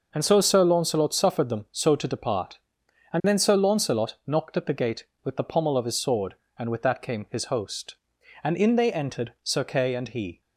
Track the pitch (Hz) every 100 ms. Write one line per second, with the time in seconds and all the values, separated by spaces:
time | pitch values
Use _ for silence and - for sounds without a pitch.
0 | _ 151 - 208 190 196 175 175 165 156
1 | 151 - 190 170 131 110 - - 160 143
2 | 135 131 123 98 87 - _ _ _ _
3 | _ 170 190 208 - 196 196 214 - 117
4 | 113 - - 156 - - - 143 123 113
5 | - _ 135 - - 165 156 131 117 -
6 | - 117 95 - _ - 117 113 131 123
7 | - 110 104 117 - 127 98 - - -
8 | _ _ - - 151 170 214 233 240 175
9 | 139 - 117 _ - 151 131 143 127 123
10 | 123 123 95 85 _